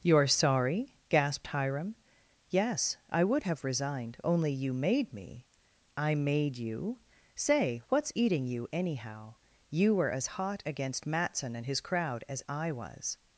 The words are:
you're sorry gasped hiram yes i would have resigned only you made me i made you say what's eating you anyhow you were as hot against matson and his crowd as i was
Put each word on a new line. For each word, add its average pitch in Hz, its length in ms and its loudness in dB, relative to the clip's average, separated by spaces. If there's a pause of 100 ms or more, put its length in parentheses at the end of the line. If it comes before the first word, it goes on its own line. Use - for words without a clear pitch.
you're 156 240 6
sorry 139 680 2 (140)
gasped 147 380 2
hiram 143 480 -4 (540)
yes 196 480 0 (140)
i 165 120 4
would 254 200 2
have 170 200 -2
resigned 131 600 -4
only 165 280 2
you 135 220 -2
made 190 400 0
me 110 320 -12 (520)
i 151 180 2
made 143 420 2
you 123 420 -4 (360)
say 170 540 2
what's 294 260 2
eating 185 320 2
you 120 260 -2
anyhow 113 600 -4 (340)
you 202 260 4
were 156 160 2
as 131 160 -2
hot 196 380 -4
against 135 400 -4
matson 151 500 -2
and 117 120 -6
his 135 140 -2
crowd 156 460 -2
as 135 220 -8
i 156 220 -4
was 110 480 -8 (180)